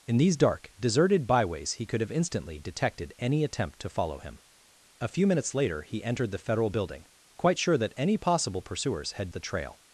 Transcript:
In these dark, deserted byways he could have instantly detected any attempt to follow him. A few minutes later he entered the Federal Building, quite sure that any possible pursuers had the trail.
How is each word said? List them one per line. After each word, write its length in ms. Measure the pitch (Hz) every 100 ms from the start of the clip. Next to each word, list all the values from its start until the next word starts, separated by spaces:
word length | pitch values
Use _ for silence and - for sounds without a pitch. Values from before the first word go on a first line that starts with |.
| -
In 100 | 120
these 200 | 180 151
dark, 360 | 131 - - -
deserted 480 | 120 117 190 196 117
byways 460 | 123 98 78 76
he 120 | -
could 160 | 113 117
have 100 | 107
instantly 480 | 147 170 101 87 76
detected 540 | - - 123 - 76 -
any 240 | 123 151
attempt 360 | 147 - 80 -
to 100 | 95
follow 300 | - 85 69
him. 220 | 71 58 _ _ _ _ _ _
A 80 | 117
few 200 | - 196
minutes 260 | 170 -
later 300 | 131 127 78
he 200 | - 110
entered 280 | 113 123 120
the 60 | 95
Federal 340 | - 110 110
Building, 380 | 104 92 67 - _ _ -
quite 220 | 175 180
sure 180 | - 151
that 160 | 107 -
any 200 | 160 214
possible 440 | - 170 - 92
pursuers 520 | - 92 143 87 -
had 180 | - 95
the 80 | 87
trail. 420 | - 95 65 - _